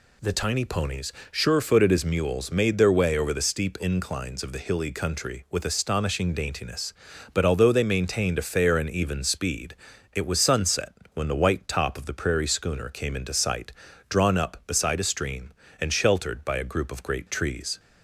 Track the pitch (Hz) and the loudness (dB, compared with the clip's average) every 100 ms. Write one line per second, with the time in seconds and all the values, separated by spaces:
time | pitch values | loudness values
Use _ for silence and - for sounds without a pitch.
0 | _ _ 104 98 107 127 120 90 73 67 | _ _ -4 -2 -2 -2 -2 -4 -4 -6
1 | 67 - - - - 156 - 117 104 90 | -10 -14 -12 -2 2 2 6 6 6 4
2 | 82 82 73 64 67 87 113 107 107 92 | 2 0 0 -4 -2 0 2 6 6 6
3 | 87 78 73 73 - - 95 - 92 92 | 4 2 0 0 -2 -2 -4 -2 -2 -2
4 | - 69 64 65 67 67 - 87 80 69 | -2 -8 -6 -8 -8 -8 -4 -2 -2 -4
5 | 80 76 - 65 - 90 - - - 101 | -4 -4 -8 -10 -6 -4 -2 -4 -2 0
6 | 104 - 90 82 73 67 - - - - | 0 -2 -2 -2 -4 -6 -10 -10 -10 -12
7 | - - - - 90 90 113 123 110 95 | -20 -20 -4 2 2 6 6 6 2 0
8 | 90 - 98 80 - 95 87 82 78 90 | 0 0 0 0 -2 2 4 2 0 -4
9 | 78 71 65 - 65 58 - - - - | -4 -2 -4 -2 -2 -4 -10 -18 -20 -20
10 | _ - 82 90 - 123 92 - - _ | _ -6 -2 2 4 4 2 -2 -6 _
11 | - - 76 71 92 95 - - 71 - | -12 -4 -2 4 4 4 -2 -2 -2 -4
12 | 65 - 87 82 78 - 85 73 62 - | -10 -4 0 0 0 -2 -4 -6 -8 -8
13 | 73 65 65 71 - 60 - - - - | -6 -6 -4 -2 -2 -4 -8 -18 -20 -20
14 | _ 98 98 92 80 - - 87 80 82 | _ 4 4 4 0 -6 -4 -2 0 0
15 | - - 69 65 64 _ - - 78 - | -2 -4 -6 -8 -12 _ -20 -6 -4 2
16 | 110 95 69 60 - 67 65 80 73 67 | 4 4 0 -6 -4 -4 -2 -4 -4 -6
17 | - 65 - - 76 60 - - _ _ | -6 -6 -4 -4 -2 -4 -8 -10 _ _